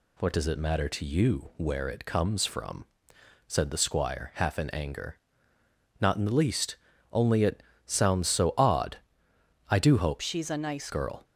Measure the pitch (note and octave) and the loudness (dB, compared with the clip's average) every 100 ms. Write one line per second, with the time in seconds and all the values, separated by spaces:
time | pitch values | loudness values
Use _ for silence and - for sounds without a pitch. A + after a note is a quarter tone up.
0 | _ _ F#2+ F2 D#2 D2+ D#2 D#2 D2 - | _ _ -2 0 -2 -2 -2 -2 -2 -6
1 | D2+ D#2 A#2+ C#2 - - D#2 C#2 C2+ C2+ | -4 2 2 0 -6 -6 -4 -2 -6 -8
2 | - F2 F2 G#2 - - - G1+ - _ | -4 -2 0 -2 -4 -6 -10 -12 -16 _
3 | _ - - _ _ - D2 D2+ - D#2+ | _ -20 -20 _ _ -2 -2 -2 -2 0
4 | C2 C2+ - - E2 - D2+ D2+ D2 C#2+ | -2 -4 -10 -2 -2 -2 -6 -4 -6 -8
5 | - - _ _ _ _ _ _ _ _ | -12 -16 _ _ _ _ _ _ _ _
6 | G2 G2 G2+ B2 D3 - - - _ _ | 0 2 2 2 2 -2 -6 -8 _ _
7 | _ - A#2 A2 G#2 - - _ - - | _ 0 4 4 4 0 -20 _ -6 2
8 | G2+ F#2 E2+ - E2+ - C3 D2+ - - | 4 4 2 2 2 4 4 4 -2 -10
9 | _ _ _ _ _ _ _ G2+ D3 B2+ | _ _ _ _ _ _ _ 4 6 6
10 | E2 - - E3+ D#3+ D3+ D3+ C#3+ - D#3 | 2 -2 -6 -6 -4 -4 -4 -6 -6 -4
11 | A#1+ - _ | -4 -8 _